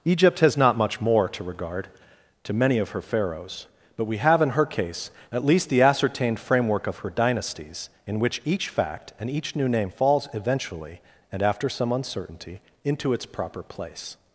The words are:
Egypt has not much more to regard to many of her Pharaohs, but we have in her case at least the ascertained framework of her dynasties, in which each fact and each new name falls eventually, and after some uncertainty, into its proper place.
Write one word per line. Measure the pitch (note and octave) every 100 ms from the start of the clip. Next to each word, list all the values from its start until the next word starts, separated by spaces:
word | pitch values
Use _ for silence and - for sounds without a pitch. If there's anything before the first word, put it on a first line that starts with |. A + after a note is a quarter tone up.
Egypt | E3 F3 F3+ F3
has | D#3 D3
not | C3 A2+
much | G#2+ -
more | A2 A2+ F#2
to | -
regard | F2+ F2 E2+ F2+ - - _ _ _ _
to | -
many | G#2+ C3 A#2+
of | F#2+
her | G#2
Pharaohs, | - A2+ F#2+ D#2+ F2+ - - _ _ -
but |
we | A2 G#2+
have | D3+ D#3+
in | D3
her | B2
case | D3+ - F2 E2+ - - -
at | A#2+
least | C#3 F3+ -
the | B2+
ascertained | C3+ C3+ C3+ - A#2+ A2
framework | - B2+ A#2 G#2 -
of | -
her | G2
dynasties, | F2 A#2+ A#2 - - D#2 E2 - _ -
in | G#2+
which | A#2 - D3
each | F#3 -
fact | - D#2+ D#2 - -
and | A2+
each | D3 - D3+
new | C3
name | A#2 F#2+
falls | - C3+ C#3+ -
eventually, | A2 G2+ C3 - E2+ D#2 F2 _ _ _
and | F#2+
after | G2+ G2+ C3+
some | - A#2+
uncertainty, | B2+ C3+ - F2 E2+ - F#2+ _ _
into | D3 C#3+ -
its | A#2+
proper | - - E2+ -
place. | - - E2+ D#2+ - - _